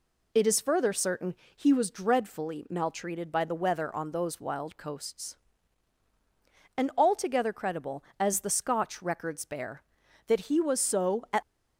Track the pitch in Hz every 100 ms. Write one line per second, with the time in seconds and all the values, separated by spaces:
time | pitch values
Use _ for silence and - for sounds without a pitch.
0 | _ _ _ 226 220 214 - 339 214 196
1 | 190 - 185 - - _ 285 262 208 -
2 | 190 254 208 - 156 151 - 180 160 -
3 | 170 170 165 160 165 165 185 165 156 -
4 | 156 170 175 - 139 143 151 - 151 143
5 | - - - - _ _ _ _ _ _
6 | _ _ _ _ _ _ _ - 269 -
7 | 320 403 359 247 226 - 202 165 139 139
8 | - _ 202 202 202 - - 233 - -
9 | 175 165 165 151 - 147 123 139 _ _
10 | _ - - 226 - 302 320 262 - 202
11 | 180 214 - 214 - _ _